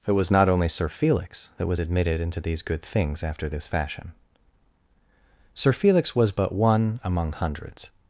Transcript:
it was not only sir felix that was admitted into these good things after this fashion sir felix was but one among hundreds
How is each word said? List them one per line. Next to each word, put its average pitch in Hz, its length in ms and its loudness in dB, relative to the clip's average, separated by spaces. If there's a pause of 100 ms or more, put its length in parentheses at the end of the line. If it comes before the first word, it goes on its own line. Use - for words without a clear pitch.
it 104 60 2
was 95 180 2
not 95 180 6
only 90 180 4
sir 82 220 -2
felix 120 680 -2
that 90 100 -2
was 87 140 0
admitted 85 420 0
into 85 200 -4
these 82 220 -4
good 80 200 -4
things 76 400 -2
after 80 260 -6
this 76 180 -6
fashion 80 460 -6 (1400)
sir - 180 2
felix 180 420 2
was 113 180 4
but 98 200 0
one 110 500 2
among 85 300 -2
hundreds - 580 -6 (200)